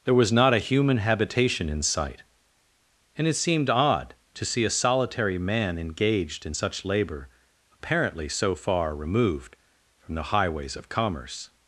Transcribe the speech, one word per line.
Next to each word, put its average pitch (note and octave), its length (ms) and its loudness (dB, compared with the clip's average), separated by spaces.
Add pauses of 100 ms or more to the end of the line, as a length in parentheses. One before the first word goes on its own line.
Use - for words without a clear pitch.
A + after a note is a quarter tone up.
There B2+ 120 4
was A#2 160 6
not B2 240 6
a G#2 100 0
human C3+ 320 2
habitation A2 720 0
in D2+ 140 -2
sight, - 400 -4 (920)
and D#3 120 -2
it D#3 80 0
seemed D#3 340 0
odd A#2+ 460 2 (180)
to - 120 -8
see A#2+ 180 0
a G#2 80 2
solitary B2 680 0
man F#2 400 -2
engaged E2+ 680 -2
in D#2 100 -6
such - 320 -6
labor F#2 440 -4 (440)
apparently E2 560 -4
so G2 260 0
far E2 400 -2
removed D#2+ 640 -2 (420)
from - 160 -10
the D#2+ 160 -6
highways D#2+ 460 -2
of - 120 -16
commerce. F2+ 600 -4 (180)